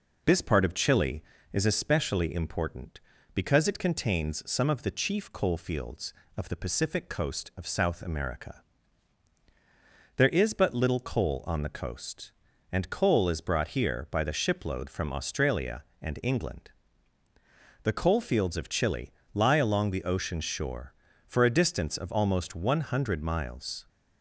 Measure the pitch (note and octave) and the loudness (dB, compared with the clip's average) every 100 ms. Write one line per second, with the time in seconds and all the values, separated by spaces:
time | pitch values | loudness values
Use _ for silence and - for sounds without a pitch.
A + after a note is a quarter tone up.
0 | _ _ - F3+ - G2+ F#2 - - B2 | _ _ 4 4 6 4 4 2 2 4
1 | C#2 D2+ - _ _ G2+ G#2 - - D3+ | 2 -2 -12 _ _ 0 2 2 2 0
2 | - F#2+ E2 E2+ D#2+ - D#2+ - - - | 2 0 0 0 -2 -2 -4 -6 -14 -16
3 | _ _ _ - - - F3+ - F#3 - | _ _ _ -4 4 4 4 0 -2 0
4 | A#2+ F2 D#2 - - - C3+ D3 G2+ - | 0 0 0 -4 -4 0 0 0 -2 -4
5 | - G3+ - - F#2+ E2+ - D2+ A#1+ B1 | -4 -4 -6 -2 0 0 -2 -6 -6 -10
6 | - - _ - - - F2+ - D#3 F3 | -12 -14 _ -10 -6 -4 -2 0 0 -2
7 | - - D2 - - - - - F2 E2+ | -6 -4 -2 -4 -8 -12 -6 0 0 0
8 | F#2 D#2 C2+ A#1+ - - _ _ _ _ | -6 -4 -4 -6 -14 -16 _ _ _ _
9 | _ _ _ _ _ _ _ _ _ - | _ _ _ _ _ _ _ _ _ -20
10 | _ - C3 D#3+ G#3+ G#3+ F#3+ A#2+ B2+ B2+ | _ 2 4 4 2 2 2 4 2 2
11 | - - F2 C2 - D#2+ D2 - C2 A#1+ | 0 0 0 0 -2 -2 -2 -4 -8 -6
12 | - - - _ _ _ _ F#2 F2+ - | -12 -12 -18 _ _ _ _ -4 -2 0
13 | G3 C#3+ F2+ D#2+ - D#2+ D2+ C#3 G2 A#1+ | 4 4 4 0 0 0 0 0 -2 -2
14 | D2 D#2+ D#2 D#2 - F3+ - C2 C2+ - | -4 -2 -2 -2 -2 -2 -4 -6 -6 -6
15 | D#2 C#2 - - C#3+ G2 B1 A#1 - _ | -4 -4 -6 -2 0 0 -4 -8 -14 _
16 | D#2 D2 A#2+ B2+ C2+ - - _ _ _ | -6 -4 -2 -2 -4 -10 -18 _ _ _
17 | _ _ _ _ _ _ - - A2+ - | _ _ _ _ _ _ -20 -4 -4 2
18 | E3+ A3+ A3+ A2+ F#2 E2 - - A#2 C2 | 4 2 2 0 2 -2 -4 -2 0 -2
19 | - _ _ G2+ A2+ D3+ A2+ G#2 G#2 F#2+ | -8 _ _ 2 4 4 4 2 2 -2
20 | F2+ F#2+ - E2+ - - C#2+ B1 C2 _ | 0 -2 -2 -4 -4 -4 -4 -6 -12 _
21 | _ _ _ B2 B2 B2 F3 - D#2 - | _ _ _ 2 4 4 2 0 -4 -4
22 | F2+ G#2+ G#2 F#2 - E2+ G2 D#3 C3+ B2+ | -2 0 2 2 -2 -4 0 0 0 -2
23 | A#2+ E2 D#2+ E2 B1+ B1+ - - - _ | -2 -2 0 -2 -4 -8 -10 -12 -14 _
24 | _ _ | _ _